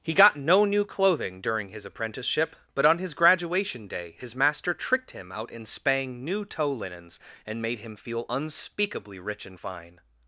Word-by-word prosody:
He 160 - -2
got 200 -2 +10
no 175 +9 +5
new 205 0 +2
clothing 190 - +1
during 105 -1 -1
his 105 +1 -11
apprenticeship, 125 +8 -2 0.2
but 140 - +5
on 160 +2 +6
his 180 -2 -5
graduation 170 - +3
day 85 -3 -7
his 125 -2 -11
master 150 +6 +2
tricked 255 +7 -1
him 90 -1 -12
out 110 +4 -7
in 115 -1 -10
spang 130 +2 -1
new 200 +6 -2
tow 155 -7 -1
linens 90 -9 -8 0.3
and 110 +2 -5
made 115 0 -2
him 110 0 -11
feel 115 +2 -5
unspeakably 150 - -3
rich 105 +3 -6
and 95 -1 -14
fine. 85 -1 -10
130 Hz, 180 wpm, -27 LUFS, 105-170 Hz, 0.3 s, got